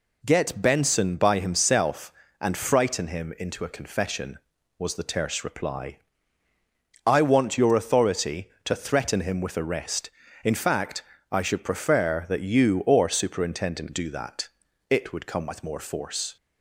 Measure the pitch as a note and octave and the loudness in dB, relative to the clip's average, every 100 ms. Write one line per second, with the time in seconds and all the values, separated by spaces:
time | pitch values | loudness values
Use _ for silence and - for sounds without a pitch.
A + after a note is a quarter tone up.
0 | _ _ A2+ E3 D#3+ G#2 B2 D3 C#3+ - | _ _ 0 2 2 0 2 2 2 2
1 | F#2+ F2 G#2 G2+ F#2 F2 - B2 D#2+ - | 0 4 4 4 0 0 2 4 2 -4
2 | - _ _ _ F#2 F2+ - C3 B2+ - | -16 _ _ _ -4 -4 2 4 4 -2
3 | E2 E2+ E2 - F2+ - E2+ - D#2+ - | -4 -6 -6 -8 -8 -6 -10 -10 -6 -4
4 | G2+ - C2+ C#2 _ _ _ _ F2 - | -4 -4 -10 -12 _ _ _ _ -6 -6
5 | - F2+ D#2 - - - D2+ C2+ C#2 - | -6 -4 -4 -6 -8 -8 -6 -6 -10 -14
6 | _ _ _ _ _ _ _ _ _ _ | _ _ _ _ _ _ _ _ _ _
7 | - C#3 D3+ C3+ B2 - A#2 A2+ - B2+ | 2 4 6 4 4 4 6 4 4 4
8 | A2+ F2+ - D#2+ - _ - - - C#3 | 4 2 -4 -6 -12 _ -6 -6 0 0
9 | B2+ G2+ F2+ F#2 F2+ - D#2+ E2+ - - | 2 -2 -2 -2 -2 -4 -4 -6 -4 -8
10 | - _ - - - A2 F3 A#2+ G2+ - | -8 _ -20 -4 -2 2 2 0 -2 -8
11 | _ _ _ F#2+ F#2 G2 - F#2 - D3 | _ _ _ -2 0 -2 -2 -4 2 2
12 | E2+ D#2+ E2+ F2 F#2+ A#2+ A#2+ F#2 - C3+ | 2 -2 -2 -4 2 4 4 4 4 4
13 | E2+ - F#2+ - F2 E2 F#2 D#2+ D2+ D2+ | 4 0 -4 -2 -4 -2 -4 -4 -8 -6
14 | E2 C#2+ A#1 - - _ _ _ _ C3 | -6 -6 -10 -10 -12 _ _ _ _ 0
15 | - E2 - F2+ D2+ D#2 D#2+ D2 - D2+ | 0 -12 -6 -6 -6 -8 -8 -10 -8 -8
16 | C#2+ - - - _ _ | -8 -8 -8 -12 _ _